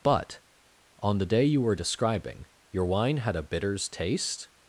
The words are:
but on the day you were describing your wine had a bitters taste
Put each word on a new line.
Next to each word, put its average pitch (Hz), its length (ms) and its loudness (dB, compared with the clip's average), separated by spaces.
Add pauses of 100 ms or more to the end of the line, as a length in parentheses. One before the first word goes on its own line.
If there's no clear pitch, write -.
but - 360 0 (600)
on 101 180 2
the 95 80 2
day 110 200 4
you 147 160 4
were 110 140 2
describing 104 720 -2 (260)
your 92 140 2
wine 113 320 2
had 113 180 -2
a 80 60 -2
bitters 98 460 -2
taste - 640 -4 (180)